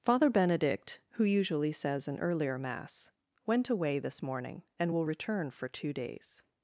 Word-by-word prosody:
Father 255 +5 +6
Benedict, 175 -8 +2
who 225 - +2
usually 190 -7 +3
says 140 -2 -3
an 140 -1 -4
earlier 150 -7 0
mass, 130 -1 -7 0.3
went 240 +3 +3
away 160 - +1
this 140 +1 -6
morning 130 +4 -6 0.2
and 170 -1 +1
will 165 -1 +1
return 160 0 -2
for 130 +1 -7
two 145 +2 -5
days. 125 -4 -8
155 Hz, 165 wpm, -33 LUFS, 140-200 Hz, 0.3 s, Father